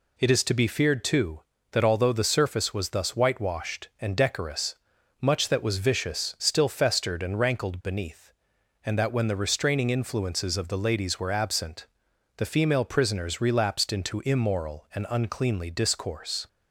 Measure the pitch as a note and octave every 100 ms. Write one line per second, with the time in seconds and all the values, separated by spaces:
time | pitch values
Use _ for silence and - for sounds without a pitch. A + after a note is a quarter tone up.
0 | _ _ B2+ B2+ - A#2+ A2+ - D3+ C3+
1 | - D3+ F#2 D#2 _ _ _ A#2 A2 A2
2 | B2 A2+ G#2 - D3 A2 - G#2 F#2 G2+
3 | - A2+ B2+ B2+ G2 E2 - - - _
4 | G#2 F#2+ C3+ - D#2+ D2 - - _ _
5 | _ _ C3 D3+ - C3 A2+ G2 A2+ B2+
6 | F2+ - - - - - C#3 - C3 -
7 | - E2+ F2+ G2+ B2 B2 G2 F2+ G2 G2
8 | E2+ - - _ _ _ _ _ - G#2+
9 | A2 A#2+ A2+ G2 G2+ - D3 C#3+ B2 B2+
10 | B2 A2+ F#2+ F2 F#2+ F#2 E2+ G2 A2 A2+
11 | F#2 - F#2 G#2 G#2+ - E2 D#2+ - _
12 | _ _ _ - G#2+ D#3 D#3 C#3 A2+ -
13 | A#2 G2+ E2+ - A#2+ A#2+ G#2 - - G#2
14 | F2+ G#2 C3+ C3+ A2 F#2+ D#2 D2+ _ G2+
15 | G2+ A#2+ A2+ - B2+ G2+ E2+ E2 A2+ -
16 | G2 D#2 - - - _ _